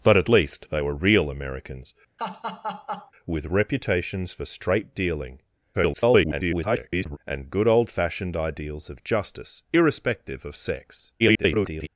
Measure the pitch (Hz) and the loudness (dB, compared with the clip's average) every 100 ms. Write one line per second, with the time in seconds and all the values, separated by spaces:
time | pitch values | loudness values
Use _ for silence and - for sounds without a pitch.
0 | 110 98 87 113 73 - - 76 71 71 | 6 6 6 4 4 -6 -6 -4 -2 0
1 | 95 107 73 67 67 65 - 65 65 _ | 4 4 4 -4 -8 -8 -10 -14 -14 _
2 | _ _ 214 190 220 190 214 196 - 196 | _ _ -10 -8 -12 -10 -10 -10 -12 -12
3 | - _ - 80 76 95 107 139 - 90 | -12 _ -6 -6 -2 0 0 -4 -2 -2
4 | - 95 90 - - - - 101 - - | -2 -6 -6 -6 -10 -6 0 0 -2 -4
5 | 92 76 65 64 _ _ _ - 78 71 | -2 -2 -8 -14 _ _ _ 0 0 4
6 | 117 117 80 71 87 85 80 82 - 87 | 6 6 4 0 -2 -2 0 -4 -2 -4
7 | 80 73 - 69 67 95 110 113 117 - | -4 -10 -8 -8 -4 0 4 4 2 -2
8 | 85 - 92 82 80 76 76 76 - 69 | -2 -2 -4 -2 -4 -4 -8 -8 -10 -12
9 | - 110 95 - - - _ 170 160 - | -2 -2 -2 -10 -10 -10 _ 2 4 2
10 | 131 107 - 67 76 - - 67 - - | -2 -4 -8 -10 -10 -6 -4 -4 -8 -16
11 | - _ 113 220 87 107 92 78 - | -16 _ 4 4 2 2 -2 -6 -10